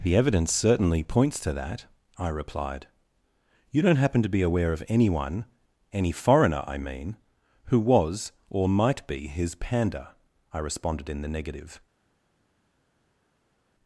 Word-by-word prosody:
"The 90 -2 +2
evidence 95 - +3
certainly 95 -8 +3
points 130 - +2
to 80 - -3
that," 70 -1 -8 0.3
I 90 -2 -4
replied. 70 -3 -7 0.8
"You 150 - +1
don't 170 -8 +5
happen 135 -4 +3
to 105 - -2
be 95 - +2
aware 85 -1 +1
of 80 +3 -6
anyone 100 - +1 0.5
any 95 -4 0
foreigner, - - +4
I 70 - -7
mean 70 +9 -9 0.5
who 125 - +3
was, 110 -4 +2 0.2
or 95 -1 0
might 105 +8 +2
be 70 +2 -8
his 85 +3 -4
panda?" 100 +4 -4 0.4
I - - -6
responded 75 0 -5
in 75 -1 -7
the 75 - -7
negative. 75 -2 -9
85 Hz, 140 wpm, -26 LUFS, 75-110 Hz, 0.8 s, don't